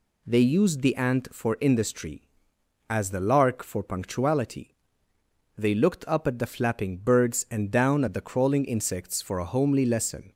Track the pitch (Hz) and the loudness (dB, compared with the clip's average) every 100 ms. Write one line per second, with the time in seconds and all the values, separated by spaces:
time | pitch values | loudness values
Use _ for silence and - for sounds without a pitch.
0 | _ _ - 120 123 170 208 143 131 123 | _ _ 0 4 4 4 2 2 0 2
1 | 127 127 - - 113 110 143 120 107 - | 0 0 -2 -4 -4 0 2 2 0 -6
2 | 80 71 _ _ _ _ _ _ _ 110 | -12 -12 _ _ _ _ _ _ _ -4
3 | 98 95 95 143 131 123 - 104 - 92 | -2 -2 2 4 2 0 -8 -8 -6 -8
4 | - - 135 156 117 - - _ _ _ | -6 -2 0 0 -4 -10 -16 _ _ _
5 | _ _ _ _ _ - 107 104 160 - | _ _ _ _ _ -4 0 2 2 0
6 | - 156 151 120 120 - 120 - 95 92 | -4 -2 -2 -4 -8 -2 -2 -2 -6 -4
7 | 113 123 123 - - 110 101 120 131 147 | 2 4 4 -2 -6 -4 0 2 2 2
8 | 120 92 - 131 135 143 135 110 - 90 | 0 -4 -6 0 2 0 0 -4 -4 -6
9 | - - - 92 87 127 143 139 123 113 | -6 -10 -4 -6 -2 0 2 2 2 0
10 | - - 98 | -2 -8 -14